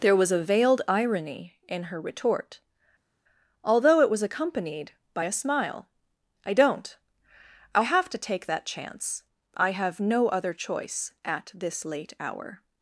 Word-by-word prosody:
There 200 -3 +7
was 190 -1 +4
a 180 -2 +3
veiled 235 +9 +5
irony 185 -6 -1
in 175 - -5
her 170 -2 -8
retort, - - -2 1.0
although 290 +9 +7
it 280 - +6
was 215 0 +1
accompanied 200 - -4 0.2
by 165 - -3
a 170 +3 -2
smile: 285 +6 -1 0.6
"I 200 - -4
don't. 270 +6 +4 0.8
I - - +6
have 365 +1 +3
to 235 - -6
take 195 -5 -5
that 160 -1 -3
chance. - - -6 0.3
I 185 +1 +3
have 190 0 -3
no 230 +3 +3
other 185 -2 -1
choice 170 - -5
at - - -4
this 175 -3 -5
late 150 -1 -8
hour." - - -9
195 Hz, 150 wpm, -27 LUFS, 175-235 Hz, 1.0 s, There